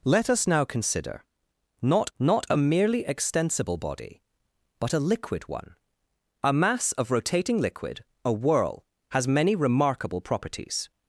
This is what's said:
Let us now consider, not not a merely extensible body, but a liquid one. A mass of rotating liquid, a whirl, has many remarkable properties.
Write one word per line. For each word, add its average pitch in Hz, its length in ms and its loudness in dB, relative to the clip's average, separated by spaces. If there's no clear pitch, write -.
Let 202 280 4
us - 160 2
now 156 180 4
consider, 87 600 -4
not 156 380 2
not 175 340 2
a 147 80 2
merely 190 480 2
extensible 165 720 -2
body, 69 420 -8
but 127 140 -2
a 160 80 0
liquid 156 480 -2
one. - 280 -10
A 139 80 2
mass 190 460 0
of 123 120 -2
rotating 180 480 0
liquid, 85 460 -4
a 120 60 2
whirl, 117 520 0
has 127 180 -2
many 151 300 2
remarkable 131 640 0
properties. - 720 -6